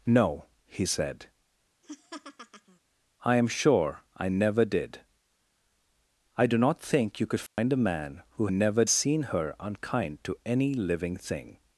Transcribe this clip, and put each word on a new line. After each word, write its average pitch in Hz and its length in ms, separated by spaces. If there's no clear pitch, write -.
No," 107 400
he - 220
said," 71 400
I 123 140
am 120 100
sure 95 540
I 92 120
never 107 360
did. 92 360
I 123 100
do 117 100
not 131 240
think 117 380
you 107 80
could - 140
find 123 320
a 127 120
man 78 380
who 110 120
never 104 420
seen 147 340
her 80 360
unkind 101 640
to - 220
any 131 280
living 87 440
thing." 62 420